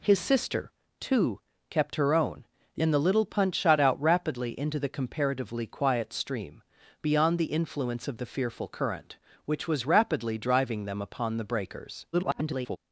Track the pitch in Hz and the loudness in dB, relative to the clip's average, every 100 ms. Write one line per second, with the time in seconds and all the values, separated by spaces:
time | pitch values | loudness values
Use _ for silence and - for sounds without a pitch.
0 | - 196 - 269 - 104 - _ _ _ | 4 2 4 0 2 -6 -6 _ _ _
1 | - 262 147 98 _ _ _ 160 - - | 0 2 2 -2 _ _ _ 0 0 2
2 | 143 160 117 - - _ _ - 160 147 | 2 4 2 -4 -16 _ _ -2 2 4
3 | 160 208 214 - 190 - 175 151 139 - | 4 2 0 0 0 2 4 6 4 4
4 | 151 175 - 120 120 - 151 147 135 - | 2 2 0 -4 -4 -2 -2 -2 -4 -4
5 | 127 - 143 131 110 117 113 - 139 123 | -4 -2 -2 -2 -4 -4 -6 0 0 0
6 | 110 - - 127 80 76 _ _ - _ | -2 -6 -4 -4 -6 -12 _ _ -20 _
7 | 156 151 160 170 170 156 165 143 123 120 | 0 2 2 2 0 0 -2 -2 -2 -2
8 | - 117 123 - 123 - 101 - 131 87 | -6 -6 -6 -2 -4 -4 -8 -4 -4 -4
9 | - - _ - - 151 - 147 117 185 | -10 -20 _ -14 -4 -4 -2 -2 4 2
10 | 226 147 113 110 123 127 127 107 101 101 | 4 -2 -2 -2 2 2 2 -2 -4 -4
11 | 101 - 113 113 107 117 98 - - - | -6 -4 -4 -2 -2 -4 -4 -10 -14 -16
12 | - 175 - - 160 131 127 95 _ | -4 -2 0 -2 -2 -4 -4 -8 _